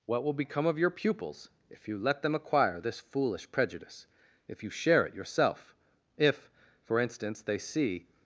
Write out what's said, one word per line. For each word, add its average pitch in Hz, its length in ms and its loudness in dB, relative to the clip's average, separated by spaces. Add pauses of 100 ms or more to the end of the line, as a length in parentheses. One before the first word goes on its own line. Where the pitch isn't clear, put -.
What 120 180 -2
will 147 100 0
become 143 320 -2
of 160 140 0
your 175 100 2
pupils 175 600 -4 (200)
if - 180 -16
you 107 100 -4
let 135 240 0
them 156 140 0
acquire 117 460 2
this 113 180 -4
foolish 127 520 -4
prejudice, 87 560 -4 (400)
if 107 160 -10
you 107 60 -6
share 151 360 4
it - 100 -10
yourself? - 600 0 (420)
If, - 320 2 (360)
for 113 140 2
instance, 113 420 -4
they 104 160 -2
see 101 500 -2 (180)